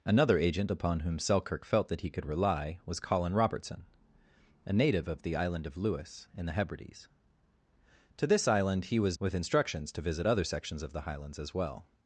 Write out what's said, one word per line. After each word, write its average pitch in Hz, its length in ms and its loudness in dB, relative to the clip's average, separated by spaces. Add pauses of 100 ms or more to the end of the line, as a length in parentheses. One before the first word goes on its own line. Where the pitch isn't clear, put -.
Another 110 340 6
agent 87 320 2
upon 85 300 0
whom 82 180 -2
Selkirk - 440 0
felt 107 260 2
that 82 120 -4
he 85 80 -4
could - 160 -6
rely 78 600 -2
was 87 140 -6
Colin 90 360 0
Robertson, - 500 -2 (800)
a 95 80 -2
native 104 340 4
of 80 140 -4
the 82 140 -2
island 85 320 -2
of 80 100 -8
Lewis, 90 580 -4
in 87 120 -6
the 78 60 -4
Hebrides. - 540 -6 (1080)
To 147 100 0
this 202 200 2
island 95 380 4
he 117 140 0
was 95 200 2
with 95 160 -2
instructions 87 560 0
to - 100 -6
visit 82 240 -2
other 107 200 2
sections 76 380 -6
of 76 100 -10
the 78 80 -6
Highlands 73 380 -10
as 73 140 -10
well. 85 340 -4 (180)